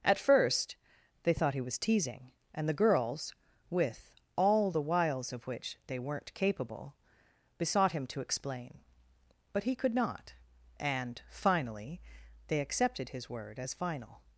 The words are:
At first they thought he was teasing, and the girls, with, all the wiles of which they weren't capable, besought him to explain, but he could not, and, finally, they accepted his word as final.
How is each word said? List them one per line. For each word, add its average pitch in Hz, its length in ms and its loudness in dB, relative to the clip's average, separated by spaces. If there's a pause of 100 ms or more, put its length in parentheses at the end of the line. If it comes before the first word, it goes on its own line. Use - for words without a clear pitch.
At - 160 4
first 202 560 4 (480)
they 170 100 4
thought 151 200 2
he 135 80 -2
was 123 160 -6
teasing, 135 540 0 (220)
and 151 140 -2
the 156 60 0
girls, 147 600 2 (360)
with, 160 420 -2 (240)
all 202 360 4
the 165 120 0
wiles 147 520 0
of 120 140 -8
which - 300 -8 (100)
they 127 120 -4
weren't 135 340 -6
capable, 143 640 -2 (640)
besought 190 340 2
him 139 160 -4
to - 140 -8
explain, 127 580 -8 (720)
but 202 120 -2
he 254 100 0
could 247 200 0
not, 208 380 -4 (460)
and, 127 500 -4
finally, 131 720 -2 (460)
they 151 140 0
accepted 143 480 0
his 123 200 -10
word 110 300 -8
as 127 140 -8
final. 151 480 -6 (160)